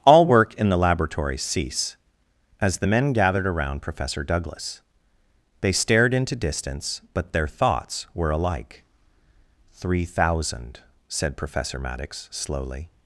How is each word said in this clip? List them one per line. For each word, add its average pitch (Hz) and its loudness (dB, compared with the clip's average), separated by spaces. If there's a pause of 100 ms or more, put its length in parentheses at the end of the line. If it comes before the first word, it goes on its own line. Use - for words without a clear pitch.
All 160 10
work 117 6
in 110 2
the 90 4
laboratory 82 0
cease - -4 (640)
as 95 0
the 98 0
men 120 2
gathered 95 2
around 71 -2
Professor - -6
Douglas. 82 -4 (800)
They 98 2
stared 117 2
into 127 -2
distance, - -6 (140)
but 87 -4
their 80 0
thoughts - -2
were 82 -2
alike. 78 -4 (880)
"Three 90 -2
thousand," 80 -2 (280)
said - -4
Professor 67 -6
Maddox 65 -10
slowly. 69 -8 (140)